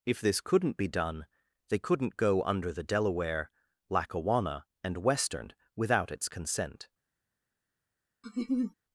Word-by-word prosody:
If 125 -2 0
this 100 -3 +3
couldn't 185 -3 +3
be 100 - 0
done 80 -2 -2 0.5
they 105 - +3
couldn't 135 -10 0
go 95 -2 +4
under 95 -3 0
the 85 - -6
Delaware, 85 -4 0 0.4
Lackawanna - - 0 0.2
and 90 -1 -3
Western 130 +9 +1 0.2
without - - +2
its - - -2
consent. - - -4
95 Hz, 115 wpm, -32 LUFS, 85-110 Hz, 0.5 s, go